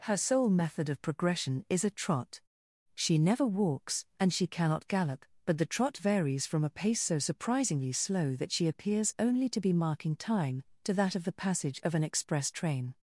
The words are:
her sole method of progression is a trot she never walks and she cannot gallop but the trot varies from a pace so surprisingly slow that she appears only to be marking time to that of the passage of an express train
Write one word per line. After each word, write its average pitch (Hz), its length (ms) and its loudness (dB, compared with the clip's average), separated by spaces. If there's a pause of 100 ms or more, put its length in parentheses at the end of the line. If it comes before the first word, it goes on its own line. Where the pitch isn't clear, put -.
her 208 120 0
sole 254 320 2
method 165 400 2
of 139 140 -4
progression 156 640 0
is 175 140 2
a 208 80 2
trot - 500 -4 (540)
she - 240 2
never 208 260 4
walks 190 640 -2 (120)
and 190 140 2
she 180 140 0
cannot 160 400 -2
gallop 170 400 -2 (180)
but 160 140 0
the 165 80 2
trot 277 300 -2
varies 160 500 0
from 156 160 0
a 151 80 -2
pace 220 280 -2
so 160 200 0
surprisingly 165 720 -2
slow 151 460 0
that - 140 -4
she 170 160 0
appears 208 520 -2
only 247 300 2
to 226 120 -2
be 185 120 4
marking 160 420 0
time 143 480 -2 (220)
to 214 100 0
that 190 200 2
of 180 80 -2
the 185 80 -2
passage 175 520 -2
of 165 100 0
an 160 100 2
express 151 460 -2
train 131 460 -4 (200)